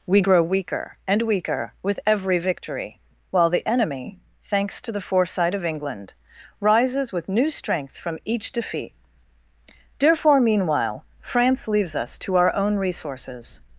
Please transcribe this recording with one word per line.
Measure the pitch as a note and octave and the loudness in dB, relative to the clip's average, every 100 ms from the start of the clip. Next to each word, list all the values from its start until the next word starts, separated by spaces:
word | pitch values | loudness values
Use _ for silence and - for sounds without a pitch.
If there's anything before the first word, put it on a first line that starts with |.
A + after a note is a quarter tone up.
| - | 4
We | G3+ | 2
grow | F#3+ F#3 | 6 4
weaker | E3+ F#3+ F3+ C3 - - - | 4 -2 -2 -6 -8 -10 -2
and | G#3 | 0
weaker | A3+ G3+ - C3+ A#2 _ | 2 -2 -2 -4 -6 _
with | G3 G3+ - | -6 -2 0
every | G#3 F#3+ F3+ | 0 0 0
victory, | F3+ F3 - C3 G#2 _ _ _ _ | 0 -4 -6 -8 -8 _ _ _ _
while | F#3 E3+ | 2 4
the | E3+ - | 2 0
enemy, | B3 F#3+ C3+ B2+ - _ _ - | 0 0 -2 -8 -14 _ _ -4
thanks | G3+ G3+ - | -2 -2 -4
to | - | -4
the | G3+ | -6
foresight | - F#3+ F3+ - F3 | 0 0 2 0 0
of | G3 E3+ | 0 -4
England, | D#3 D3 G#2+ G2 _ _ - - _ | -4 -6 -8 -12 _ _ -20 -20 _
rises | G3+ A3 B3+ C4 C4+ | 2 4 2 -2 -2
with | F3 - | -4 -2
new | G3 D4+ | 0 0
strength | - - E3+ C#3 - | -2 -4 -4 -4 -8
from | F3 D#3+ | -8 -6
each | - A#3 - | -4 -4 -4
defeat; | A#3 A3+ D#3 A#2 _ _ _ _ _ _ _ - - _ _ | -6 -6 -6 -8 _ _ _ _ _ _ _ -20 -20 _ _
therefore | D4 E4 D#4 C#4 | 2 4 4 6
meanwhile, | A#3 G#3+ F3+ C#3+ A2+ G#2+ - _ | 4 2 2 2 0 -4 -14 _
France | - B3 B3 C4 - | -4 0 2 0 0
leaves | G#3 F3+ C#3 | 0 0 -4
us | B2 - | -4 -4
to | - F#3 | 0 2
our | F3+ | 4
own | - G3+ G3+ | 2 0 0
resources." | F#3+ E3+ D3+ C3 - B2+ A#2 - - | 0 -2 -4 -8 -8 -6 -6 -6 -8